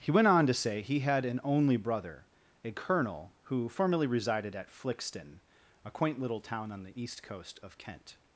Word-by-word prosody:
He - - -6
went 215 +8 +7
on 175 -7 +8
to 125 - +4
say 115 -4 -1
he 140 +6 -1
had 135 -1 +2
an 125 +1 -2
only 140 -2 +4
brother, 105 -8 -5 0.4
a 115 - -7
colonel, 135 - -2
who 120 -3 -3
formerly 175 -2 +2
resided 110 -4 -1
at 95 - -10
Flixton, 75 - -7 0.4
a - - -12
quaint 155 -4 -1
little 115 -4 -3
town 110 0 -7
on 100 -2 -11
the 95 - -17
east 120 -1 -8
coast - - -13
of - - -18
Kent. - - -15
125 Hz, 195 wpm, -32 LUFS, 110-145 Hz, 0.4 s, on